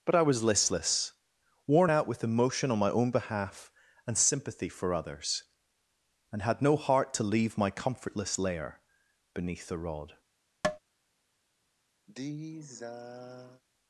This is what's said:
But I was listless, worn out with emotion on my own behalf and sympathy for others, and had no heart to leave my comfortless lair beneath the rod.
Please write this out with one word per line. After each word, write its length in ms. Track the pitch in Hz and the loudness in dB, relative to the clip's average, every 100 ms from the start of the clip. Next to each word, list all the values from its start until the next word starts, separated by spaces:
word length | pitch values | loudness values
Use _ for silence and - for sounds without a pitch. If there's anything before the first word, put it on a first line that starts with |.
But 100 | - | 4
I 80 | 170 | 6
was 200 | 156 123 | 6 6
listless, 680 | 110 104 - 87 - - - _ _ _ _ _ - | 4 4 2 0 0 0 -2 _ _ _ _ _ 2
worn 240 | 151 180 | 4 6
out 180 | 151 147 | 4 2
with 160 | 120 | -2
emotion 480 | 113 117 127 - 139 | 0 2 2 2 0
on 80 | 107 | 2
my 100 | 101 | 2
own 220 | 107 123 | 2 2
behalf 580 | 120 - 104 98 - - _ _ _ - | 0 -2 -4 -4 -8 -20 _ _ _ -6
and 100 | 110 | 2
sympathy 520 | - 139 127 - 90 | 2 0 -6 -6 -8
for 240 | - 92 | -4 -2
others, 500 | 85 76 71 - - - _ _ _ _ _ _ _ _ | -2 -4 -10 -6 -6 -8 _ _ _ _ _ _ _ _
and 100 | 107 | -4
had 200 | 104 110 | -2 2
no 160 | 139 151 | 2 2
heart 360 | - 135 - | 2 2 2
to 100 | - | -2
leave 340 | 107 113 113 - | 0 2 2 0
my 120 | 98 | -2
comfortless 680 | - 131 120 - 107 95 - | 0 -4 -4 -8 -6 -6 -2
lair 440 | 92 85 67 - _ _ _ _ _ | -2 -4 -8 -12 _ _ _ _ _
beneath 340 | - 87 85 - | -8 -6 -8 -8
the 100 | 87 | -8
rod. 380 | 85 76 76 - _ _ _ _ 622 605 _ _ _ _ _ _ _ _ _ _ _ _ _ 107 143 147 160 160 151 117 117 120 120 123 123 127 127 127 _ _ | -6 -8 -10 -18 _ _ _ _ -6 -6 _ _ _ _ _ _ _ _ _ _ _ _ _ -12 -10 -8 -12 -14 -16 -14 -14 -12 -14 -14 -16 -16 -18 -20 _ _